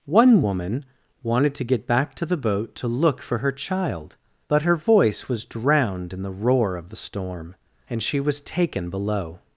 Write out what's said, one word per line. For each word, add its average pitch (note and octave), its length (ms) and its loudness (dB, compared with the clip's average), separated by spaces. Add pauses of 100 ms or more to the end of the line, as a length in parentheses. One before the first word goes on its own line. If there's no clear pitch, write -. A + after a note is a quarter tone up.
One G#3+ 360 6
woman G2+ 460 0 (360)
wanted B2+ 340 2
to B2+ 80 -4
get A#2 220 0
back C3 300 -2
to F3 100 -4
the E3 120 -2
boat G#2+ 380 -2
to B2 120 -6
look C3 340 0
for A#2+ 180 -4
her C3+ 120 -2
child, C3 640 -6 (320)
but D3 140 2
her F3 140 2
voice D#3 520 2
was A2+ 160 -4
drowned A2 720 0
in F#2 80 -6
the G2 100 -6
roar G#2 460 0
of F2 100 -10
the G2+ 80 -14
storm, F2+ 580 -8 (360)
and A2+ 120 -4
she - 180 -2
was C#3 220 -2
taken F#2 500 -2
below. G2 500 -4 (160)